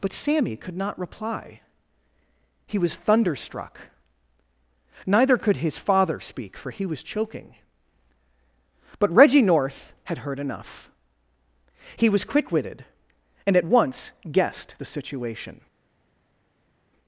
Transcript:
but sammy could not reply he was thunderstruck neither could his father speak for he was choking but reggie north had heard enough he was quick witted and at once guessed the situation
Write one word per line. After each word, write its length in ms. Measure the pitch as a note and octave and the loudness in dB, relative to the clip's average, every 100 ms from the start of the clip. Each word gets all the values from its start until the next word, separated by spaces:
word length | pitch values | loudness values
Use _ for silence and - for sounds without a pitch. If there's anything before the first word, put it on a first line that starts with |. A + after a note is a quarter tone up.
but 120 | F#3+ | -4
sammy 440 | - - D#4 F#3 A2 | -4 0 0 0 -4
could 180 | - | -8
not 240 | F3 G3 - | -6 -6 -6
reply 640 | F3+ - G#3+ F3 - F#2+ _ _ _ _ _ _ _ _ _ _ | -10 -8 -8 -8 -12 -20 _ _ _ _ _ _ _ _ _ _
he 120 | _ G#3 | _ -2
was 180 | E3+ | -2
thunderstruck 920 | - - A3+ F#3+ C#3 - A2 - - - _ _ _ _ _ _ _ _ _ _ - | 0 2 4 2 -2 -8 -10 -12 -18 -20 _ _ _ _ _ _ _ _ _ _ -12
neither 320 | - G3+ B3+ B3+ | 0 2 4 2
could 200 | G#3+ C#3+ | 2 0
his 200 | D#3 - | -2 -4
father 420 | - F#3+ F3+ A2 | 0 2 2 -2
speak 380 | - - G#2 - | -8 -10 -12 -10
for 140 | C3 | -12
he 140 | - | -6
was 180 | F#3+ D3+ | -6 -6
choking 520 | - G#3 A3 A#2 - - _ _ _ _ _ _ _ _ _ _ _ _ _ - | -6 -6 -4 -8 -16 -20 _ _ _ _ _ _ _ _ _ _ _ _ _ -2
but 140 | E3+ | 4
reggie 280 | E3+ B3 C#4 | 8 8 8
north 520 | G#3 D#3+ C3+ - - _ | 6 4 2 -8 -20 _
had 140 | - D3+ | -8 -8
heard 200 | C3+ C3+ | -6 -6
enough 520 | C#3+ F#2+ - - - _ _ _ _ _ _ _ _ _ - | -6 -8 -12 -18 -20 _ _ _ _ _ _ _ _ _ -20
he 140 | - A3+ | 0 2
was 140 | G3 | 2
quick 280 | - G3 G3 | 2 -2 0
witted 340 | E3 G#2 - - _ _ _ _ _ - | -2 -2 -12 -20 _ _ _ _ _ 2
and 100 | F3+ | 2
at 100 | |
once 480 | E3+ A#3+ C#3+ - - _ E3 | 4 4 4 -2 -10 _ -2
guessed 440 | D3+ C#3+ - - - | 0 0 -4 -14 -12
the 80 | |
situation 760 | C3 - - C3+ A#2+ A2 - - _ _ _ _ _ _ _ _ _ _ _ _ _ _ | -8 -8 -8 -8 -8 -8 -12 -16 _ _ _ _ _ _ _ _ _ _ _ _ _ _